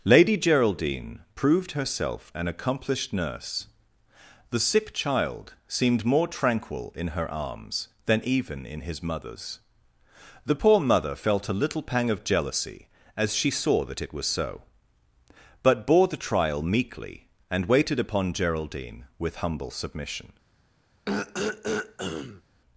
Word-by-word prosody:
Lady 195 +6 +9
Geraldine 105 - +2 0.2
proved 175 +6 +3
herself 135 -2 -3
an 85 0 -4
accomplished 130 +6 -2
nurse. 85 -6 -4 0.8
The 120 - -1
sick 215 - +3
child 140 -3 -1
seemed 120 -3 +2
more 145 +8 +4
tranquil 125 - -2
in 85 +1 -4
her 85 0 -4
arms - - -5 0.2
than 110 0 +4
even 120 - -1
in 75 +4 -10
his 85 -2 -8
mother's. 80 -2 -7 0.8
The 150 - +2
poor 215 +7 +7
mother 130 - +2
felt 100 -2 0
a 100 - -1
little 155 +1 0
pang 125 -3 0
of 105 - -1
jealousy - - -1 0.3
as - - +1
she - - +3
saw - - +2
that - - -8
it - - -8
was - - -4
so; - - -1 1.0
but 125 -5 +5
bore 180 +6 +7
the 155 - -5
trial 75 - 0
meekly, 110 +10 -3 0.2
and 90 0 0
waited 140 +3 +4
upon 100 -6 0
Geraldine 80 -9 -3
with 85 +1 -5
humble 80 -3 -4
submission. - - -7
115 Hz, 130 wpm, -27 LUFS, 85-140 Hz, 1.0 s, Lady